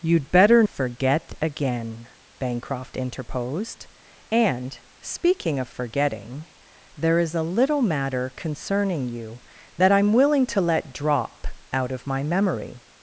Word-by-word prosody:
"You'd 165 -4 +1
better 210 +6 +8
forget 130 +1 -1
again," 120 -6 -3 0.3
Bancroft 125 +1 -5
interposed. 130 - -6 0.4
"And, 140 - +1 0.2
speaking 265 - 0
of 130 - -4
forgetting, 125 +2 -4 0.5
there 165 +1 +2
is 170 -1 0
a 165 - 0
little 255 - +1
matter 135 - -1
concerning 170 -2 -2
you 115 0 -10 0.4
that 185 +3 +6
I'm 200 +1 +4
willing 270 +1 +5
to 200 - 0
let 160 -5 0
drop 145 -3 -2 0.2
out 130 0 -1
of 130 +1 -8
my 135 0 -2
memory. 170 -7 -1
145 Hz, 125 wpm, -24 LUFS, 125-185 Hz, 0.5 s, better